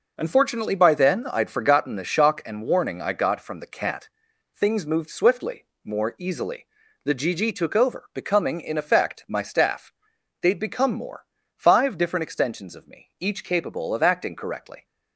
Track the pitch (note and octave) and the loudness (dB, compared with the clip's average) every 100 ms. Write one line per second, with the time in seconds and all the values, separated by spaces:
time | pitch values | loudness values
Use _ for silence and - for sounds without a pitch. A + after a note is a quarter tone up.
0 | _ - D#3+ C4 C4 A3+ A3 F#3 F3 D3 | _ -8 0 2 2 -2 -4 4 4 6
1 | C#3 G3+ B3 A2 A2 B2+ A2+ C#3+ C3+ G#2 | 4 4 -2 -2 -2 0 4 4 2 -8
2 | F2+ - D3+ D3+ - G#2+ A2+ F3+ C3 F2 | -2 2 2 2 -10 -10 -2 0 0 -4
3 | E2 F#2+ F#2+ G2+ - F2+ - - F#2+ C#2 | -6 0 0 0 -6 -12 -12 -6 -6 -6
4 | - _ _ _ _ _ G#3 A3 D3 D#3+ | -14 _ _ _ _ _ 0 0 -2 -4
5 | D#3 - A#3+ B3 G#2 - _ _ G#2+ G#2+ | -4 2 2 2 -6 -8 _ _ -6 -2
6 | A2 - F#3 C#3 F#2+ C#2 _ _ _ _ | -2 -4 -6 -4 -6 -6 _ _ _ _
7 | C#3+ C3 D3+ E3 A3+ G#3 E3 G#3 B3+ - | -4 -2 -2 -2 -4 -2 -2 2 0 -2
8 | - C3+ - G3+ D3+ D#3+ - D#3 - A3 | -12 -12 0 0 0 -6 -4 -6 2 2
9 | E2+ - - G#3+ - - D3+ - - _ | 2 -6 -6 -6 -2 0 0 -2 -12 _
10 | _ _ _ _ F3 F#3 G#3+ - C4 D3 | _ _ _ _ 0 0 -6 0 0 0
11 | C#2 - _ _ _ _ E3 G3+ C4+ E3+ | -8 -12 _ _ _ _ 6 6 4 -2
12 | E3+ E3+ D#3+ - C3 A2 F#2+ D#2+ - - | -2 -2 -4 -2 -2 -2 -14 -16 -18 -20
13 | _ _ F#3+ G3+ - F3 B2 F2+ E2 A2+ | _ _ -6 -6 -4 -4 -2 -6 -4 2
14 | E3 F3+ G2+ E2 F#2+ D2 - - _ _ | 2 0 -6 -8 -8 -8 -12 -20 _ _
15 | _ | _